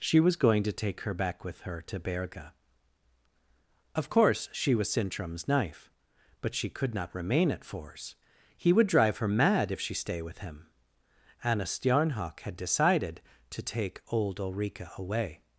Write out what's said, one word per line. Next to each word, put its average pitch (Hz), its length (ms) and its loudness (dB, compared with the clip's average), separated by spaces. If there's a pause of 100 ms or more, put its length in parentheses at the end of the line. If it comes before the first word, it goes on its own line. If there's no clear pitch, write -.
She - 160 4
was 160 160 4
going 107 280 4
to 104 80 0
take 101 300 -4
her 104 120 -4
back 90 300 -4
with 87 180 -8
her 87 220 -6
to - 160 -8
Berga. 87 540 -6 (1400)
Of 151 160 -2
course, 180 420 4
she - 220 0
was 107 160 2
Sintram's 87 580 -4
knife, 120 440 -2 (500)
but - 140 -4
she - 140 -4
could 120 260 -4
not 90 180 -4
remain 120 380 2
at 87 120 -4
Fors. - 520 -12 (420)
He 175 160 4
would 214 140 6
drive 117 320 4
her 113 80 0
mad 117 440 2
if 95 80 -4
she - 140 -6
stay 85 300 -6
with 80 160 -10
him. 78 260 -10 (760)
Anna 107 220 0
Stjarnhok 123 760 0
had 95 160 -8
decided 120 640 0 (300)
to - 120 -8
take 107 380 -4 (100)
old 101 300 0
Ulrika 95 580 -4
away. 95 440 -4 (160)